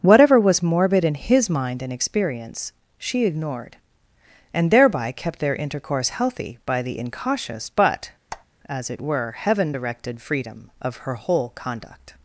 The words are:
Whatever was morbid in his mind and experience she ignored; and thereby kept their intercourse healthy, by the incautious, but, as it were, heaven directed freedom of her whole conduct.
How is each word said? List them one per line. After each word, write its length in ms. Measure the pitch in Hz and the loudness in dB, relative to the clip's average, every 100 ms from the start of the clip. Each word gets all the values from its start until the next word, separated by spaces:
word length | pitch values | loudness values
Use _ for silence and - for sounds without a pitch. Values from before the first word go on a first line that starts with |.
Whatever 380 | 175 220 285 254 | 8 8 10 8
was 240 | 202 180 | 6 2
morbid 420 | 175 170 185 190 | 2 2 4 2
in 80 | 165 | 2
his 340 | 143 - 262 220 | -2 2 2 2
mind 360 | 147 127 127 | -2 -2 -6
and 100 | 131 | -8
experience 760 | 123 - 208 185 120 113 - - _ _ _ | -6 -4 -2 -2 -6 -10 -12 -14 _ _ _
she 280 | - 247 | -6 0
ignored; 520 | 220 156 156 127 117 - _ _ _ _ _ _ _ | 0 -2 -6 -8 -10 -20 _ _ _ _ _ _ _
and 200 | 165 165 | -2 4
thereby 400 | 220 269 151 113 | 6 6 2 -6
kept 260 | - 170 - | -6 -8 -4
their 180 | 147 | -4
intercourse 540 | 135 147 147 - 139 123 | -2 -4 -8 -4 -2 -2
healthy, 500 | - 254 - - 120 | -2 -4 -2 -12 -10
by 160 | - 127 | -4 -4
the 160 | 127 - | -4 -6
incautious, 720 | 120 - 254 277 - 110 - | -8 -6 -4 -4 -6 -10 -4
but, 400 | - 180 - - _ _ - _ _ - | 2 2 0 -12 _ _ -16 _ _ -10
as 220 | 135 123 | -8 -6
it 100 | 127 | -8
were, 300 | 147 143 117 | -4 -2 -4
heaven 420 | - 202 208 160 | -4 0 2 0
directed 500 | 139 120 117 - 117 | -2 -6 -6 -10 -10
freedom 520 | - 143 120 110 113 _ | -4 -4 -4 -14 -20 _
of 160 | 127 - | -8 -6
her 80 | - | -8
whole 360 | 117 - 175 120 | -6 0 0 0
conduct. 640 | - 127 117 - - - - | -8 -8 -8 -12 -20 -20 -20